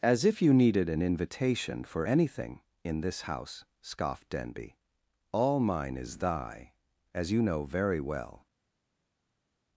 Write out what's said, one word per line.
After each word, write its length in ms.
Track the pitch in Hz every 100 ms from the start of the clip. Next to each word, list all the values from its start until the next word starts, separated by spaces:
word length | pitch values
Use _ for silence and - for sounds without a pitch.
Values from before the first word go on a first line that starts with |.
As 220 | 117 120
if 160 | 180 208
you 100 | 165
needed 380 | 131 123 101 85
an 140 | 78
invitation 800 | 90 85 87 - 131 120 - 62
for 240 | 64 85 82
anything, 560 | 143 156 - 58 67 _ _ 85
in 160 | 80
this 200 | 90 -
house," 440 | - 69 67 - - _
scoffed 480 | - - 78 64 _
Denby. 480 | 71 60 58 57 _ _ _ _ _ _
"All 260 | 104 131 143
mine 380 | 110 85 69 65
is 220 | 60 -
thy, 520 | 90 80 60 55 - _ _ _ _
as 180 | 90 85
you 100 | 110
know 240 | 110 78 71
very 340 | 85 101 85
well." 460 | 69 71 57 - _ _ _ _ _ _ _ _ _ _ _ _ _